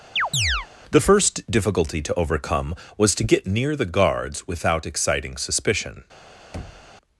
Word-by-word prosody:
The 150 - +7
first 195 +3 +3
difficulty - - 0
to - - -3
overcome 70 +5 -3 0.2
was 105 -3 +5
to 115 - -2
get 110 - +2
near 125 +10 -1
the 145 - -2
guards 85 - -1
without 80 -2 -2
exciting 65 -1 -2
suspicion. - - -2
100 Hz, 115 wpm, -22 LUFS, -, 0.2 s, The